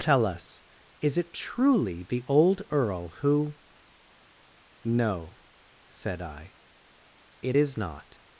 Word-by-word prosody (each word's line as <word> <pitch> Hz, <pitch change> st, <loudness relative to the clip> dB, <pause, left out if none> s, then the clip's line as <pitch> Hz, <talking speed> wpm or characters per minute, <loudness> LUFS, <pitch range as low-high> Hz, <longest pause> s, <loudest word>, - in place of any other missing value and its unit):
Tell 135 Hz, -7 st, +5 dB
us, 90 Hz, -5 st, -6 dB, 0.4 s
is 150 Hz, -2 st, +1 dB
it 175 Hz, -1 st, -1 dB
truly 225 Hz, -, +2 dB
the 125 Hz, +7 st, -4 dB
old 175 Hz, +8 st, +5 dB
earl 100 Hz, -, 0 dB
who" 145 Hz, +1 st, +2 dB, 1.3 s
"No," 115 Hz, -8 st, -1 dB, 0.5 s
said 90 Hz, -1 st, -5 dB
I; 80 Hz, +1 st, -11 dB, 0.9 s
"it 130 Hz, +2 st, +1 dB
is 140 Hz, -4 st, +3 dB
not." 80 Hz, -10 st, -8 dB
125 Hz, 105 wpm, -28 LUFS, 90-150 Hz, 1.3 s, Tell